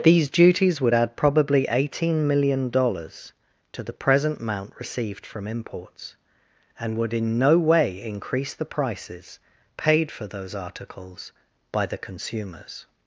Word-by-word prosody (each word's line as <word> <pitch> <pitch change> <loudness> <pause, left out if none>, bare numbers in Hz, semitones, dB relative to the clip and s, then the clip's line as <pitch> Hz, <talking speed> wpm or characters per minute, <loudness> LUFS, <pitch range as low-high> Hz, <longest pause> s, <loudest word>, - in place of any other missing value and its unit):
These 165 -4 +6
duties 180 -1 +5
would 120 -2 +4
add 120 0 +2
probably 145 -2 +3
eighteen 150 +5 0
million 140 -3 +1
dollars 120 -11 -2 0.4
to - - -8
the - - -8
present 140 +3 +1
amount 105 -3 -6
received 115 -5 -6
from 105 -2 -10
imports, 110 -5 -9 0.6
and 110 -1 -4
would 115 0 -2
in 115 0 -1
no 145 +7 +5
way 155 - +3
increase 120 +5 -5
the 155 -1 -7
prices 100 -10 -6 0.4
paid 155 0 +2
for 105 - -9
those 95 -1 -10
articles 90 -1 -11 0.4
by - - -1
the - - -6
consumers. 95 -1 -9
120 Hz, 140 wpm, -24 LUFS, 105-150 Hz, 0.6 s, These